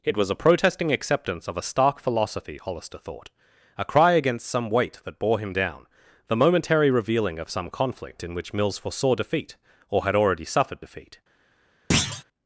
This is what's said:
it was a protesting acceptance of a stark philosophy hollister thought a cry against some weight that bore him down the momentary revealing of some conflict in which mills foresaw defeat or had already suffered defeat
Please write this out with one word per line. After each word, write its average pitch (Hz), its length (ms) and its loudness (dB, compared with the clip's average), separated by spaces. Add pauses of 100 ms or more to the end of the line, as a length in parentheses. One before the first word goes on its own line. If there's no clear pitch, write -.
it 104 140 -2
was 98 140 0
a 95 40 0
protesting 170 560 2
acceptance 113 560 -4
of 87 100 -6
a 90 40 -4
stark 135 380 0
philosophy 107 580 -4
hollister 82 400 -10
thought - 320 -14 (480)
a 101 80 -4
cry 170 280 6
against 131 360 0
some 120 220 -2
weight 117 340 0
that 82 140 -12
bore 107 180 2
him 101 160 -6
down 85 320 -2 (420)
the 113 80 0
momentary 156 540 4
revealing 110 480 0
of 80 140 -10
some 87 180 -6
conflict - 540 -6
in 87 100 -8
which 85 200 -8
mills 104 260 -2
foresaw 127 360 0
defeat 113 420 -6 (320)
or 101 140 0
had 98 120 0
already 92 300 2
suffered - 360 -2
defeat - 400 -20 (1300)